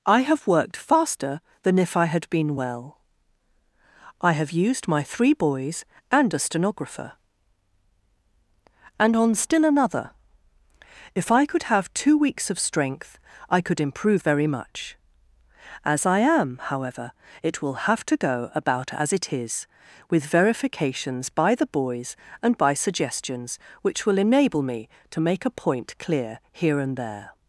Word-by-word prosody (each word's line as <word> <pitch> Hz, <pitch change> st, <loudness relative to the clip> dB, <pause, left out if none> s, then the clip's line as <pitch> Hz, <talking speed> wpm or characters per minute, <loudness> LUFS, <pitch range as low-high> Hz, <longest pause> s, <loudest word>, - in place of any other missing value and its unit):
I 215 Hz, +5 st, +7 dB
have 300 Hz, +3 st, 0 dB
worked -, -, +2 dB
faster 160 Hz, -, +1 dB, 0.2 s
than 185 Hz, 0 st, +3 dB
if 180 Hz, -2 st, +1 dB
I 170 Hz, -1 st, +4 dB
had 170 Hz, -2 st, -2 dB
been 155 Hz, -3 st, 0 dB
well. 125 Hz, +1 st, -7 dB, 1.2 s
I 175 Hz, -, +5 dB
have 155 Hz, -2 st, -2 dB
used 185 Hz, +10 st, 0 dB
my 150 Hz, -3 st, +2 dB
three 240 Hz, -, +3 dB
boys 145 Hz, -, -2 dB, 0.3 s
and 260 Hz, -5 st, +5 dB
a 155 Hz, -, -1 dB
stenographer. 175 Hz, +8 st, -3 dB, 1.9 s
And 220 Hz, +2 st, +5 dB
on 225 Hz, 0 st, +4 dB
still 315 Hz, +8 st, +3 dB
another: 285 Hz, -5 st, +2 dB, 1.0 s
If 185 Hz, -1 st, -3 dB
I 245 Hz, +4 st, +7 dB
could 340 Hz, +2 st, -2 dB
have 200 Hz, -5 st, +1 dB
two 295 Hz, +3 st, +4 dB
weeks 290 Hz, -7 st, 0 dB
of 195 Hz, -, -3 dB
strength 135 Hz, -4 st, -2 dB, 0.3 s
I 180 Hz, -, +4 dB
could 175 Hz, -1 st, -2 dB
improve 160 Hz, +6 st, 0 dB
very 150 Hz, -3 st, +1 dB
much. 135 Hz, -7 st, -6 dB, 0.8 s
As 150 Hz, 0 st, +1 dB
I 185 Hz, +1 st, +4 dB
am, 220 Hz, -, +3 dB
however, 125 Hz, -3 st, -6 dB, 0.3 s
it 160 Hz, 0 st, -3 dB
will 135 Hz, +3 st, -3 dB
have 220 Hz, +1 st, +2 dB
to 310 Hz, -, +1 dB
go 125 Hz, -, -2 dB
about 130 Hz, -4 st, -2 dB
as 150 Hz, +5 st, -1 dB
it 185 Hz, -3 st, -2 dB
is, 120 Hz, -5 st, -4 dB, 0.4 s
with 160 Hz, -1 st, +1 dB
verifications 155 Hz, -, 0 dB
by 200 Hz, +9 st, +3 dB
the 300 Hz, +4 st, -1 dB
boys 125 Hz, -3 st, -4 dB, 0.3 s
and 235 Hz, 0 st, +2 dB
by 140 Hz, -, +4 dB
suggestions 135 Hz, -7 st, -3 dB, 0.2 s
which 195 Hz, -, -2 dB
will 205 Hz, -2 st, +3 dB
enable 225 Hz, -, +4 dB
me 120 Hz, -4 st, -6 dB, 0.2 s
to 160 Hz, -, -2 dB
make 180 Hz, +7 st, -1 dB
a 255 Hz, -, -2 dB
point 130 Hz, -9 st, -4 dB
clear 125 Hz, -, -4 dB
here 155 Hz, -4 st, 0 dB
and 135 Hz, -1 st, -4 dB
there. 105 Hz, -5 st, -9 dB
165 Hz, 150 wpm, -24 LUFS, 135-220 Hz, 1.9 s, I